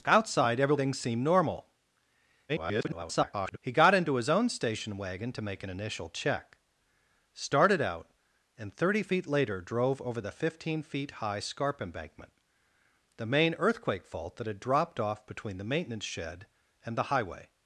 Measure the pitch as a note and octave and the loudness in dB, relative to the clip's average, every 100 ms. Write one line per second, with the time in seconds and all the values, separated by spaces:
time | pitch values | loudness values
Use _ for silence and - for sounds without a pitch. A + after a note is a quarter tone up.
0 | - G3+ A3 - A#2+ A#2+ C#3 C#3+ C3+ C3 | 6 4 4 2 2 4 4 4 2 -2
1 | C3 A#2 C#3 F#3 D3 F2 - _ _ _ | -2 0 4 4 4 -2 -10 _ _ _
2 | _ _ _ _ - C3+ E2 G#2+ - E2+ | _ _ _ _ -6 -4 -2 -2 -2 -6
3 | E2 - C#3 G#2 F#2+ - - B2 E3 G3 | -4 -2 0 -2 -6 -6 -2 6 8 8
4 | E3 C3 A#2 F3 A#3+ - A#2+ A2 A2 G2 | 2 0 2 2 2 0 -2 -2 -6 -6
5 | F#2+ F#2 A#2+ - G#2 G2 G2 F#2 G#2+ - | -6 -6 -6 -6 -6 -6 -6 -6 -6 -8
6 | E2 - D3 A2+ - - _ _ _ _ | -8 -4 -2 -2 -6 -20 _ _ _ _
7 | _ _ _ - - C#3 F3+ F#3+ G#2+ E2+ | _ _ _ -12 0 6 6 6 2 -2
8 | - _ _ _ _ - G#2+ - F3 G#3+ | -10 _ _ _ _ -12 -12 0 0 2
9 | F#3 F#3 C#3 C#3+ C3+ F#2+ F2 A#2 B2+ C3+ | 0 -2 0 0 2 -2 -4 0 2 0
10 | B2 A#2 G2 - D#3+ - E3 D#3+ C#3+ C#3+ | -4 -4 -8 -4 -4 -4 -4 -4 -4 -8
11 | C#3 - A2 G#2 - - C#3+ C#3+ G2 E2 | -8 -6 -4 -4 -6 -4 -4 -4 -8 -8
12 | D#2 - - _ _ _ _ _ _ _ | -12 -16 -20 _ _ _ _ _ _ _
13 | _ - A2+ C#3+ E3 E3 F#3 A3+ - G2 | _ -10 0 2 2 2 0 0 -2 -4
14 | - F2+ D#2+ - A2 G2+ B2 C3+ E3+ - | -6 -8 -8 -8 -8 -6 0 2 2 -2
15 | G#2+ G#2+ - - A2 F#2 G2+ D3 C3 A2 | -2 -2 -8 -10 -8 -6 -2 -2 -2 -8
16 | - - E2 E2+ G2 _ _ _ - A#2 | -8 -8 -8 -10 -18 _ _ _ -6 -4
17 | A#2+ C#3 F#2+ D2+ F2 _ | 0 0 -2 -10 -16 _